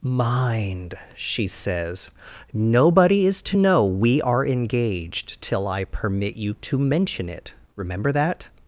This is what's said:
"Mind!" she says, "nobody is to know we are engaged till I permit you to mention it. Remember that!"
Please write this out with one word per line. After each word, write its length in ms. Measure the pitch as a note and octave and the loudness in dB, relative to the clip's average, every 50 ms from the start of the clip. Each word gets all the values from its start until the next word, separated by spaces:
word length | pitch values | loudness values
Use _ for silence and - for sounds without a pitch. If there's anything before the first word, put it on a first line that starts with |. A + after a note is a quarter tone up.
| - | -2
"Mind!" 920 | B2+ B2+ B2 A#2+ A#2+ A#2+ B2+ B2 A#2+ A2+ A2+ G#2 G2 F#2+ F2+ F2+ F2 - - - - - | -2 0 0 0 2 2 0 0 0 0 -2 -2 -4 -6 -8 -8 -10 -12 -14 -16 -20 -14
she 320 | - - - - - G#2+ | -10 -6 -4 -2 -2 -2
says, 600 | F#2 - - A2+ G#2 F2+ F2 E2+ E2+ F2 - - - - - - - - - - - - | -2 0 0 0 0 0 -2 -2 -4 -6 -8 -10 -12 -14 -20 -20 -20 -20 -20 -20 -8 -2
"nobody 720 | G#2+ A2 A2+ A2+ B2 C#3 E3+ E3 F#3 F3+ F3+ G3 G3+ F#3+ | 0 2 4 4 6 6 6 6 6 6 6 4 4 4
is 160 | F#3+ F#3+ - - | 2 0 0 -4
to 140 | - F#3+ | -2 0
know 300 | G3 F#3+ G3 F#3 C#3 G#2 | 2 4 4 4 4 4
we 360 | G2 F#2 F#2+ A2 A#2+ B2+ D3+ | 2 2 2 2 2 2 2
are 240 | - B2 A#2+ B2+ C#3 | 2 2 0 0 0
engaged 960 | C#3 C3 B2 A#2+ A2 A#2+ A#2+ A#2+ A2 G2 F2 E2 E2 - - - - - _ | 0 0 -2 -2 0 0 0 0 0 -2 -4 -6 -6 -8 -8 -8 -8 -8 _
till 260 | - - A#2+ G2 G2 | -4 -2 -2 -2 -2
I 180 | G2+ F#2+ G2 F#2+ | -2 -2 -4 -4
permit 520 | - - - - G#2 G2 G2 G2+ G2+ - | -4 -4 -4 -2 -2 0 0 -2 -4 -4
you 160 | A2 G#2 G#2 G#2 | -4 -4 -4 -4
to 260 | - - - C#3+ C3 | -4 -4 -2 0 0
mention 500 | C#3 C3+ C#3 E3+ F#3+ - - - F2+ F2 | 2 2 2 2 0 0 -2 -6 -6 -6
it. 240 | E2+ D#2+ - - - - - _ _ | -8 -10 -12 -16 -20 -20 -20 _ _
Remember 380 | - F#2+ F2+ F2+ F#2+ G#2+ C#3 C#3 | -8 -6 -4 -4 -2 -2 0 0
that!" 360 | C#3+ D3 E3+ F3+ - - - - - - | 2 0 0 -2 -6 -10 -20 -20 -20 -20